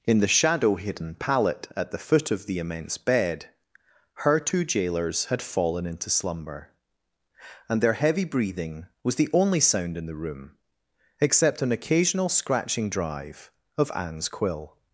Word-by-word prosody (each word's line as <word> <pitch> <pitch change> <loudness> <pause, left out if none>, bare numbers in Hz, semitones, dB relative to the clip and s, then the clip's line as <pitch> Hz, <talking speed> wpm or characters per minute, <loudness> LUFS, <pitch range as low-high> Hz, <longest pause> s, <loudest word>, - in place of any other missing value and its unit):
In 115 -1 +4
the 100 - +3
shadow 160 -6 +5
hidden 90 -4 -8
pallet - - 0
at - - -5
the - - -5
foot 155 -2 +1
of 100 -2 -2
the 95 -3 -4
immense 80 -2 -6
bed - - 0 0.6
her 150 +2 +3
two 175 +4 0
jailers 90 - -1
had - - -3
fallen 85 +1 -2
into 85 +1 -7
slumber 80 -5 -2 1.0
and 110 -1 0
their 115 -1 +4
heavy 155 - +1
breathing 90 - -4 0.2
was 125 0 0
the 155 +3 +2
only 185 0 +4
sound 90 - +4
in 85 - -7
the 80 -1 -9
room 75 -2 -10 0.6
except 150 +1 +4
an 130 -3 0
occasional 175 - +2
scratching 120 -7 +1
drive 75 -6 -7 0.3
of - - +1
Anne's 80 -3 -4
quill. 75 0 -5
100 Hz, 155 wpm, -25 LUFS, -, 1.0 s, shadow